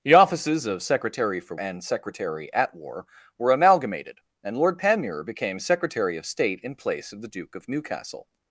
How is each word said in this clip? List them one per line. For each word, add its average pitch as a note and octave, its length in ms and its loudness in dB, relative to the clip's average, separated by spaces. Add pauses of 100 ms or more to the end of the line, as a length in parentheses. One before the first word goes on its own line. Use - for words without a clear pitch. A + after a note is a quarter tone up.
The D3 120 8
offices D#3+ 500 6
of F#2+ 160 -2
Secretary A2 580 -2
for E2+ 200 -12
And F#2 240 -6
Secretary F2 680 -6
at B2+ 220 0
War D2 320 -12 (320)
were A#2+ 100 2
amalgamated, C3 720 4 (240)
and G#2 120 -6
Lord F3 220 2
Panmure E3+ 460 -2
became G2+ 340 -6
Secretary A#2+ 580 -2
of D#2+ 120 -10
State G2+ 340 -2
in C3 140 -10
place - 360 -6
of G#2+ 120 -14
the A#2 40 -14
Duke F#2+ 280 -12
of F2+ 120 -14
Newcastle. C3+ 600 -10 (240)